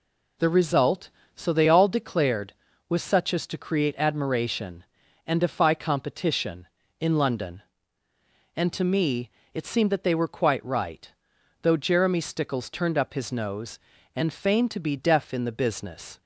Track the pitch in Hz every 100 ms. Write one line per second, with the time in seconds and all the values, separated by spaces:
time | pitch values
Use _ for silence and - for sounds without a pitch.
0 | _ _ _ _ 165 175 165 165 127 185
1 | - _ _ - - 160 156 170 202 233
2 | - 180 139 110 98 _ _ _ _ 170
3 | - 190 - 170 - 160 - 156 147 -
4 | 151 151 139 123 117 - 98 85 - _
5 | _ _ - 165 175 - 160 160 - 139
6 | 143 - 175 - 107 90 90 _ _ _
7 | 165 156 139 117 92 90 _ _ _ _
8 | _ _ _ _ _ - 175 - 180 196
9 | 165 120 123 _ _ - - 233 208 190
10 | 180 165 165 - 160 135 123 127 90 78
11 | - _ _ _ _ _ 165 160 - 175
12 | 185 175 - - 147 131 - - 170 151
13 | 131 139 120 120 104 101 113 - _ _
14 | _ - 160 - 196 220 247 202 151 139
15 | 165 156 - 127 120 113 123 - 95 80
16 | - -